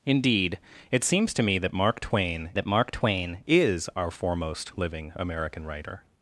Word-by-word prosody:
Indeed, 130 -10 +3 0.3
it 125 -2 +2
seems 210 - +4
to 125 - +3
me 100 -3 +3
that 90 0 -2
Mark 105 +5 +2
Twain 85 -7 -1
that 100 -1 -2
Mark 115 +6 +2
Twain 90 -6 -1
is 125 - +4
our 90 -2 -2
foremost 85 -3 -5
living 80 -2 -5
American 80 -3 -6
writer. 75 0 -10
90 Hz, 165 wpm, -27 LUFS, 85-115 Hz, 0.3 s, seems